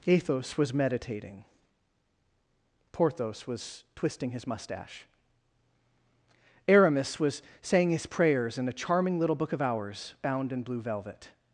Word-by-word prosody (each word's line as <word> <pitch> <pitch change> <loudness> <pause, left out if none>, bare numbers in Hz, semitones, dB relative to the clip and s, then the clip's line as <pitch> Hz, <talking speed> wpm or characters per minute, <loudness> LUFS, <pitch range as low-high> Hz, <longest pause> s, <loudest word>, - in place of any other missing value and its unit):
Athos 155 -8 +2
was 145 -4 +1
meditating; 120 -7 -3 1.5
Porthos 130 -10 -1
was 120 -5 -9
twisting 125 - -3
his 125 -2 -9
mustache; - - -9 1.6
Aramis 175 -8 +7
was 150 -2 0 0.2
saying 180 -3 +4
his 165 -2 0
prayers 135 -9 +2
in 130 -1 -2
a 125 - -3
charming 180 +3 +1
little 165 -1 +2
Book 155 +1 -3
of 160 - -2
Hours, 105 -6 -3
bound 135 -2 -2
in 125 -2 -4
blue 120 0 -6
velvet. 110 -4 -8
135 Hz, 125 wpm, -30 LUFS, 120-160 Hz, 1.6 s, Aramis